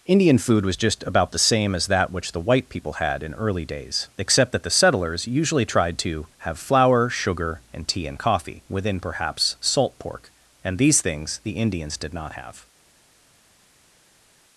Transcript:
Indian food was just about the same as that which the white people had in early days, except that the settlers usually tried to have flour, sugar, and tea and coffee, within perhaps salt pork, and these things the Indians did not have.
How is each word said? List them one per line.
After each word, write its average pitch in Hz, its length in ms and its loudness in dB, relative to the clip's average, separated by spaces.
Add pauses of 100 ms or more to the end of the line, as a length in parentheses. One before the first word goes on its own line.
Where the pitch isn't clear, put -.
Indian 175 320 6
food 107 260 4
was 95 120 0
just - 260 0
about 90 280 2
the - 80 -4
same 104 360 2
as 85 100 -2
that 92 260 2
which 90 200 -8
the 87 80 -6
white 120 300 2
people - 240 -8
had 71 280 -2
in 78 140 -8
early 95 300 -2
days, 71 520 -8
except 120 340 2
that 104 120 -2
the 87 80 -6
settlers 92 560 2
usually 139 380 0
tried 87 340 0
to 78 260 -4 (140)
have 80 180 -6
flour, 127 500 4
sugar, 82 540 -4 (100)
and 82 160 -8
tea 82 200 -4
and 69 120 -10
coffee, - 520 -2
within 95 280 -2
perhaps 82 640 -4
salt - 380 0
pork, - 340 -12 (320)
and 92 140 -2
these 143 240 4
things 78 420 -6
the 92 140 -6
Indians 90 400 -2
did 78 160 -10
not 80 200 -10
have. - 360 -16 (1900)